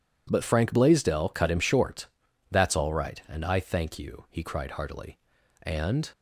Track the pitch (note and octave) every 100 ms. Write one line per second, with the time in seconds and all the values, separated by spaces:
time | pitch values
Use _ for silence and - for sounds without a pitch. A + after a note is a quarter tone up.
0 | _ _ - G#2 - A#2 A#2 A2+ C3+ E3
1 | - D2+ F2 - E2 E2+ - C3 - -
2 | - _ _ _ _ F#2+ F#2 - D2+ D#2
3 | C2+ - - D#2+ E2+ F#2+ - F2+ D#2+ -
4 | D2 - - - D#2+ D#2 C#2+ - D2 -
5 | - - _ _ _ _ - D#2+ D#2+ C#3
6 | D#3+ _